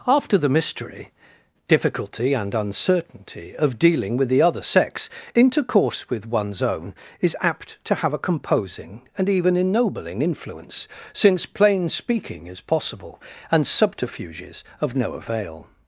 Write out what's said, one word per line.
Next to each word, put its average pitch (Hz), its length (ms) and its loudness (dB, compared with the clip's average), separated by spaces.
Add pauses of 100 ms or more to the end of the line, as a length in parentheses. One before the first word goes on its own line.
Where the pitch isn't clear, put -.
After 254 320 4
the 143 100 2
mystery, - 640 -2 (560)
difficulty, 127 680 2
and 104 220 -2
uncertainty 104 1000 -2
of 131 220 0
dealing 123 400 2
with 131 120 2
the 131 120 4
other 151 220 2
sex, - 460 0 (260)
intercourse 240 760 2
with 110 160 -4
one's 104 360 -2
own 95 340 -2 (240)
is 170 220 0
apt - 420 -4
to - 120 0
have 143 180 0
a 151 40 -4
composing 113 840 -2 (160)
and 190 100 0
even 180 300 2
ennobling 170 640 0
influence, - 680 -6 (240)
since 185 340 4
plain 190 440 2
speaking - 580 -4
is 92 140 -14
possible 101 600 -4 (300)
and 156 160 4
subterfuges 92 960 -2 (160)
of 127 160 -2
no 107 180 0
avail. 85 540 -6 (200)